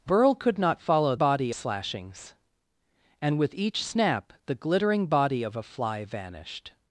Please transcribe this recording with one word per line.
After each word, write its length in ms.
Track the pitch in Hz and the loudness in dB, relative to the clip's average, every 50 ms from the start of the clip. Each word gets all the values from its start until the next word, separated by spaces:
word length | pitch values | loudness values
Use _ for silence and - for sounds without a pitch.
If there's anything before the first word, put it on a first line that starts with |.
| _ | _
Burl 300 | - 185 214 254 277 262 | 2 4 6 6 4 4
could 220 | - - 247 202 | 4 0 0 0
not 240 | 190 185 170 - - | 2 0 0 0 0
follow 340 | - - 165 156 151 139 127 | 0 2 2 4 4 2 2
body 360 | 117 151 143 139 135 135 120 | 4 4 2 4 2 0 -4
slashings. 840 | 113 - - 127 104 98 95 - - 104 90 95 90 - - - - _ _ _ _ _ _ _ _ _ _ _ _ _ _ _ _ _ | -4 -4 -4 -4 -4 -4 -6 -8 -8 -8 -10 -12 -16 -18 -20 -20 -20 _ _ _ _ _ _ _ _ _ _ _ _ _ _ _ _ _
And 180 | - 147 147 151 | -2 0 2 2
with 140 | 151 139 - | 0 0 0
each 300 | - 196 214 - - - | -4 -4 -4 -4 -4 -8
snap 500 | - - 233 220 185 131 101 - _ - _ _ | -4 0 2 2 2 2 -2 -4 _ -20 _ _
the 100 | - 139 | -8 -8
glittering 520 | 113 - 156 175 190 208 208 208 208 196 | -6 -2 0 0 2 2 2 0 0 0
body 360 | 156 160 143 143 139 135 120 113 | 2 2 2 2 2 0 -2 -4
of 120 | 107 107 | -4 -6
a 80 | 117 104 | -8 -12
fly 420 | - - - 123 110 110 107 107 | -10 -6 -4 -4 -4 -2 -4 -8
vanished. 680 | 98 - 104 95 92 90 78 80 - - - _ - _ _ _ _ | -8 -8 -10 -8 -10 -12 -14 -16 -14 -16 -16 _ -20 _ _ _ _